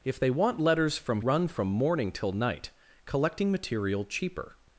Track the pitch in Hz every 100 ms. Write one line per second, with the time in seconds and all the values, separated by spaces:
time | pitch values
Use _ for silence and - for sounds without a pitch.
0 | 131 - 131 131 220 233 160 160 156 -
1 | - 110 120 151 175 - 95 101 143 170
2 | 101 - 101 98 120 78 - _ - -
3 | - 139 156 - 202 190 - 110 101 98
4 | 101 - 185 - - - _